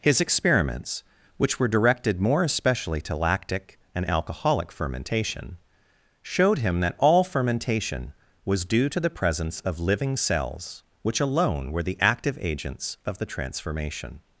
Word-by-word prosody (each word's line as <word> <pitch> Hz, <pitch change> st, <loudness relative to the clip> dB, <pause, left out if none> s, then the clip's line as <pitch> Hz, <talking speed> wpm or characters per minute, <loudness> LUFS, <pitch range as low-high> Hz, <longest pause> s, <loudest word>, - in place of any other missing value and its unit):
His 145 Hz, -4 st, +6 dB
experiments, 60 Hz, -3 st, +2 dB, 0.3 s
which -, -, +1 dB
were 125 Hz, -, +3 dB
directed 115 Hz, -2 st, +3 dB
more 135 Hz, -, +3 dB
especially 125 Hz, -, +1 dB
to 75 Hz, -, -5 dB
lactic 95 Hz, +3 st, -2 dB
and 90 Hz, -1 st, -3 dB
alcoholic -, -, -1 dB
fermentation, 90 Hz, -, -4 dB, 0.7 s
showed 190 Hz, 0 st, +3 dB
him 90 Hz, -7 st, 0 dB
that 85 Hz, -1 st, 0 dB
all 165 Hz, +6 st, +7 dB
fermentation 120 Hz, -, -2 dB, 0.3 s
was 95 Hz, -2 st, 0 dB
due 115 Hz, +9 st, +2 dB
to 145 Hz, -, -2 dB
the 170 Hz, 0 st, +1 dB
presence 85 Hz, -, -2 dB
of 90 Hz, -3 st, -4 dB
living 105 Hz, +10 st, 0 dB
cells -, -, -2 dB, 0.2 s
which 110 Hz, +2 st, 0 dB
alone 135 Hz, -, 0 dB
were 85 Hz, +2 st, -2 dB
the 95 Hz, +1 st, -4 dB
active 120 Hz, +7 st, +3 dB
agents 80 Hz, -6 st, -5 dB
of -, -, -5 dB
the -, -, -4 dB
transformation. 75 Hz, -1 st, -7 dB
100 Hz, 140 wpm, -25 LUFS, 85-130 Hz, 0.7 s, all